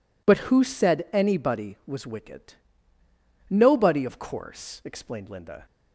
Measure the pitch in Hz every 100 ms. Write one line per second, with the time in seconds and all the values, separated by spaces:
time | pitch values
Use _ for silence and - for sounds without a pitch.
0 | _ _ - 196 - 262 254 - 190 151
1 | - 202 202 185 131 113 104 95 - 139
2 | 131 110 - 67 _ _ _ _ _ _
3 | _ _ _ _ _ 196 240 294 202 147
4 | 127 - - 123 - - - - - -
5 | - 113 95 95 82 78 - _ _